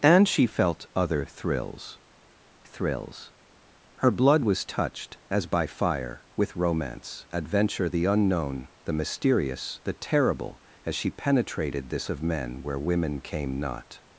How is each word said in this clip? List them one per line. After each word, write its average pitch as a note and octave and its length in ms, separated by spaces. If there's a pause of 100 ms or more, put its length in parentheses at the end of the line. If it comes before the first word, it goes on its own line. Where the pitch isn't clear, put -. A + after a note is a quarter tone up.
And F3+ 240
she B2+ 200
felt F2 480
other D#2+ 300
thrills - 720 (640)
thrills. - 680 (640)
Her C3 120
blood C3 360
was G#2 220
touched, - 520 (120)
as G2 160
by E2 220
fire, C#2 580 (120)
with G#2 180
romance, D#2+ 800
adventure F2 560
the E2+ 160
unknown, F2 640 (160)
the E2 80
mysterious, D#2 920
the F#2+ 100
terrible D#2+ 680 (240)
as E2 100
she - 160
penetrated D#2 800
this - 220
of D#2 140
men C#2 400
where C#2 140
women D#2 420
came C#2 400
not. B1+ 400 (200)